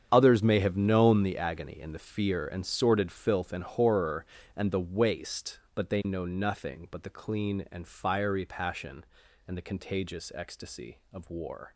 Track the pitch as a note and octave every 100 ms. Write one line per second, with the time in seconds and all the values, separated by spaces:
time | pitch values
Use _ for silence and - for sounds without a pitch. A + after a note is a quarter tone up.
0 | _ B2 C3 A#2 A2 G#2+ F#2+ F#2 G2+ A2
1 | A#2 G#2+ F#2+ - E2+ E2 D2 - D#2+ D2+
2 | - - G2+ F2 D2+ F#2 F2+ - A#2+ G#2+
3 | F2+ - - G2 F2+ F2+ F2 - A#2 G#2
4 | E2 D#2 - - - - G#2 F#2 F2 F#2+
5 | A2+ D#2 C#2 - - - _ - G2 G#2
6 | G2 F#2+ F2+ F2+ G#2 - D2 C2+ F2 F2
7 | - - - G#2+ G#2 G2 - F2+ E2+ -
8 | F#2+ G2 G2+ G2 F2+ - F2 E2 C#2 C#2
9 | - _ _ _ - F2+ - F#2+ - F#2+
10 | F#2+ F2 - - E2+ - - - A#1 -
11 | _ G2 E2+ E2+ D2+ C2+ -